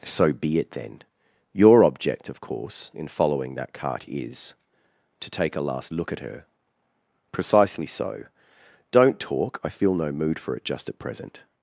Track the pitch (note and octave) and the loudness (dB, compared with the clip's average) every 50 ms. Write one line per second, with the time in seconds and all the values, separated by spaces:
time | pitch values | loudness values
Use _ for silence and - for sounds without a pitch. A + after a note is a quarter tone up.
0 | - - - - F2+ D#2 C#2 A#1 - D#2 D#2 D#2+ - _ - C2+ A1+ G#1+ G#1 - | -4 -4 2 2 2 2 2 0 -4 -2 0 -2 -2 _ -10 -12 -12 -12 -16 -20
1 | - _ _ _ _ _ _ _ _ _ _ F#2+ G#2 A2 A#2 A#2 F#2+ D2+ C2 - | -20 _ _ _ _ _ _ _ _ _ _ 8 10 10 10 10 8 6 4 0
2 | - D2+ A#1 - - - - - - - C2 A1 G#1+ - - - - - - - | -4 -4 -4 -4 -10 -14 -14 -14 -12 -10 -10 -8 -8 -8 -8 -8 -8 -10 -10 -12
3 | D#2 D2 - - E2 D2+ D2 C2+ C2 C2 C2 B1+ C2 - - - - C#2 B1+ - | -12 -10 0 0 0 2 2 -2 -4 -6 -8 -10 -10 -10 -12 -8 -6 -6 -6 -8
4 | - - C2+ C#2+ A#1+ A1+ B1 - - - - _ _ _ _ _ _ _ _ _ | -10 -10 -8 -8 -8 -8 -8 -10 -10 -10 -12 _ _ _ _ _ _ _ _ _
5 | _ _ _ _ - - - - F2 D#2+ - E2 C#2+ C#2+ C2+ C2 - - D#2+ E2 | _ _ _ _ -14 -12 -4 -4 -4 -4 -2 -4 -4 -4 -4 -6 -8 -6 -6 -6
6 | E2 - D#2 - C2+ A1+ G#1+ - E2 _ _ _ _ _ _ _ _ _ _ _ | -4 -6 -8 -8 -10 -12 -12 -14 -18 _ _ _ _ _ _ _ _ _ _ _
7 | _ _ _ _ _ _ - - F2+ - - G#2+ G2+ G2 - - D#2+ - - - | _ _ _ _ _ _ -8 -6 0 4 6 6 4 4 0 -8 -8 -8 -6 -6
8 | - - - G#1 - - _ _ _ _ _ _ _ - _ _ _ _ - B2 | -6 -6 -8 -12 -14 -18 _ _ _ _ _ _ _ -20 _ _ _ _ 6 6
9 | B2+ C3+ - - - - - C2 D#2 - - - - D#2 - - G2+ F#2+ F#2 E2+ | 6 6 4 0 -6 -4 -2 -2 -2 -4 -4 -8 -8 -10 -4 0 0 2 2 0
10 | D#2+ D2 C#2+ D2 D#2 D#2+ D#2+ - - - B1+ A1 _ - C#2 - - - - _ | -2 -2 -2 -2 -2 -2 -2 -4 -6 -8 -8 -6 _ -8 -8 -8 -8 -12 -12 _
11 | - - - - - - - - _ _ _ _ | -10 -10 -10 -10 -14 -16 -16 -20 _ _ _ _